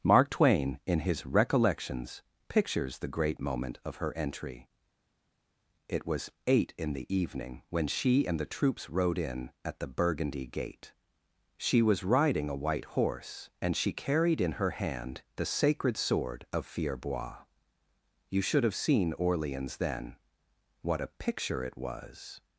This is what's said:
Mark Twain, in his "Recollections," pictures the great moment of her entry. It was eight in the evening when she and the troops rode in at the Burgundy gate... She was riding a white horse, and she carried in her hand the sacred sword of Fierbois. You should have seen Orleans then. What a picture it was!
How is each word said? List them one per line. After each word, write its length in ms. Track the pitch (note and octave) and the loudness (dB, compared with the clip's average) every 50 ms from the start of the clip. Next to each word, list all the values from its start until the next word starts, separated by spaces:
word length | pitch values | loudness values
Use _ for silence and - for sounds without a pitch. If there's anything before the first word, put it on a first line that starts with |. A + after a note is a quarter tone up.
| - | 6
Mark 280 | A#2+ B2+ A#2+ D3+ - | 8 8 8 6 4
Twain, 480 | - - D#3 C3+ G#2 D#2 C#2 C2+ C#2 - _ | 4 4 6 6 6 4 2 0 -2 -4 _
in 140 | - F2 D#2+ | 0 0 2
his 260 | D2+ F#2 E2 - - | 2 0 -2 -2 -4
"Recollections," 960 | C#2 C#2 G2+ A#2 - - B2+ A#2 G2+ D#2+ - - - C#2+ B1+ A#1+ - - - _ _ _ _ _ | 2 4 4 4 4 4 4 4 4 2 0 -4 -6 -4 -6 -6 -8 -12 -16 _ _ _ _ _
pictures 500 | _ - A3 G3+ - - E2+ C#2+ C2 C2 | _ 0 0 2 2 0 -2 -2 -2 -4
the 160 | - - D2 C#2 | -6 -6 -4 0
great 260 | E2 D#2 D2+ D2+ - | 0 0 0 0 -2
moment 380 | C2+ C#2+ C2 B1 C2 B1+ - - _ | -2 -2 -2 -2 -2 -4 -6 -6 _
of 120 | D2+ - | -8 -4
her 200 | - E2 D#2 - | -2 -4 -4 -2
entry. 500 | E2 D#2 C#2+ - - - C#2 B1 A#1+ B1 _ _ _ _ _ _ _ _ _ _ _ _ _ _ _ _ _ _ _ _ _ _ _ _ - | -2 -2 -2 -2 -4 -8 -8 -8 -12 -16 _ _ _ _ _ _ _ _ _ _ _ _ _ _ _ _ _ _ _ _ _ _ _ _ -4
It 160 | F2+ D#2 - | -4 -4 -2
was 260 | E2 D#2 D2 - - _ _ _ - | -2 -4 -4 -4 -8 _ _ _ 2
eight 240 | C3+ A#2+ F2 - - - | 2 2 2 0 -4 -4
in 160 | E2 D#2 C#2+ | -4 -2 -2
the 120 | C2+ B1 _ G2 | -4 -4 _ 0
evening 500 | F#2+ F2+ D#2 - C2 A#1+ B1+ B1 B1+ _ _ | 0 0 0 -4 -8 -8 -8 -10 -12 _ _
when 180 | F2 E2+ D#2 | -2 -2 0
she 400 | C#2+ - - - B2+ B2 C#3 - | 0 -2 0 2 2 4 4 2
and 140 | - E2+ D2+ | 0 -2 -2
the 60 | D2+ | -2
troops 420 | - - - C#3+ C3+ A#2 - - - | -6 -2 0 0 0 0 -2 -10 -4
rode 300 | D2+ F#2 F#2 F2+ E2+ F2+ | -2 0 2 2 2 0
in 340 | E2 C2+ B1 B1+ B1+ C2+ _ _ _ | -2 -2 -4 -6 -6 -8 _ _ _
at 160 | D#2+ - _ | -10 -6 _
the 80 | D2+ C2+ | -8 -6
Burgundy 580 | C2+ - F2 F2 E2 C#2+ D#2 D2 C#2 C#2 C2 | -2 0 2 2 2 0 -2 -2 -2 -4 -8
gate... 480 | B1 - D#2 B1+ A1 - _ - - _ _ _ _ _ _ _ _ _ _ _ _ _ _ | -6 -4 -6 -6 -6 -8 _ -20 -20 _ _ _ _ _ _ _ _ _ _ _ _ _ _
She 200 | - - - A#2+ | -2 2 4 6
was 220 | A#2 A2 G2+ F#2 F#2 | 6 6 4 2 2
riding 440 | F#2 A#2 C3+ D#3 D#3 A2 E2 D2 D2 | 2 2 4 4 2 2 0 0 -2
a 80 | C#2+ | -2
white 300 | C#2 C#2+ D#2 D#2+ C2 A1+ | -2 0 0 0 -2 -4
horse, 640 | - - C3+ A#2 D#2 A#1+ A#1+ - - - - - - _ _ | -4 0 0 0 0 0 -4 -10 -14 -14 -16 -16 -18 _ _
and 160 | - F2+ F2 | 0 0 0
she 160 | - - G2+ | 2 0 -2
carried 480 | E2+ - - - C#3 D#3 E3 F3 D#3+ A2+ | -2 -2 -4 -2 0 2 2 2 2 2
in 120 | F#2 E2+ | 2 0
her 180 | D#2 - G2+ F#2 | 0 0 -2 -2
hand 500 | - - G#2 E2 C2+ A#1+ A#1+ B1+ C2+ - _ _ _ | 0 -2 -2 -2 -2 -4 -6 -8 -8 -10 _ _ _
the 80 | - E2+ | -4 -4
sacred 540 | - - - - D3 D3+ - - B2+ A2 - | -2 0 2 2 2 2 2 0 -2 0 0
sword 480 | - - A#2 E2 C2+ B1 A#1+ A#1+ - _ - | 0 0 2 0 0 -2 -6 -8 -10 _ -4
of 120 | E2 D2+ | -4 -4
Fierbois. 760 | - - - D#2+ C#2+ C2+ B1+ - D2 C2+ B1 A#1 A#1 G#1+ - - _ _ _ _ _ _ _ _ _ _ _ _ _ _ _ _ _ | -4 -4 -2 -2 -2 -2 -4 -4 -4 -4 -4 -4 -8 -10 -14 -20 _ _ _ _ _ _ _ _ _ _ _ _ _ _ _ _ _
You 100 | G2 G2 | -2 0
should 240 | G2 - - C#3+ A#2 | 0 2 2 2 2
have 100 | A2 G2+ | 2 0
seen 380 | - - - C#3+ A2 F2+ E2 | 0 2 4 4 4 4 2
Orleans 640 | D#2 - F2 F2+ F2+ D#2+ D#2 C#2+ C2+ C2+ C2+ C2+ - | 0 2 2 2 2 2 0 -2 -2 -4 -4 -6 -2
then. 400 | - F2+ D#2 C2 A#1+ A#1+ A#1+ A#1+ _ _ _ _ _ _ _ _ _ _ _ _ _ | -2 -2 -2 -2 -4 -6 -10 -12 _ _ _ _ _ _ _ _ _ _ _ _ _
What 220 | - E2 E2 D2 | -2 -2 0 0
a 80 | C#2 - | -2 -8
picture 520 | _ _ - - A#3 - - - D#2 C2 | _ _ -4 -4 -4 -4 -4 -4 -4 -2
it 140 | B1+ B1+ - | -4 -6 -6
was! 640 | - B1+ B1 A#1 G#1+ A1 - - - - - - - _ _ _ | -6 -6 -6 -6 -8 -12 -14 -16 -16 -16 -16 -18 -18 _ _ _